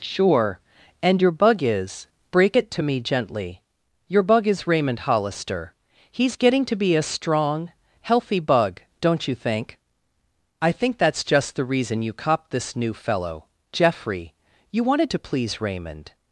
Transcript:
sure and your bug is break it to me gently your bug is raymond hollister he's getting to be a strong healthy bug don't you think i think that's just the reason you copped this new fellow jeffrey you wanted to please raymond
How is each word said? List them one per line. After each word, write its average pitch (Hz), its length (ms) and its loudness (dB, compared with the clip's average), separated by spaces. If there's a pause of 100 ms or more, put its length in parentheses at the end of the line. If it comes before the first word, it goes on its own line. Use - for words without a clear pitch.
sure 123 560 2 (440)
and 185 180 4
your 185 80 6
bug 196 320 4
is 101 460 -2 (240)
break 190 260 4
it 247 160 2
to - 100 -4
me 143 200 0
gently 104 640 -4 (440)
your 196 160 2
bug 214 240 4
is 202 220 -2
raymond 147 320 0
hollister 98 720 -4 (380)
he's 247 240 -2
getting 254 300 2
to 233 100 -4
be 190 180 2
a 156 80 2
strong 156 720 -2 (300)
healthy 226 360 0
bug 120 420 2 (200)
don't 165 260 0
you 131 80 -2
think 113 420 -4 (840)
i 165 80 4
think 240 300 -4
that's 160 240 2
just - 320 0
the 143 80 -2
reason 117 400 -2
you 113 100 -6
copped - 380 -2
this - 240 -6
new 117 180 -2
fellow 87 520 -6 (260)
jeffrey 104 640 -2 (360)
you 233 140 -2
wanted 277 260 0
to - 80 -4
please 120 420 -4
raymond 85 520 -8 (200)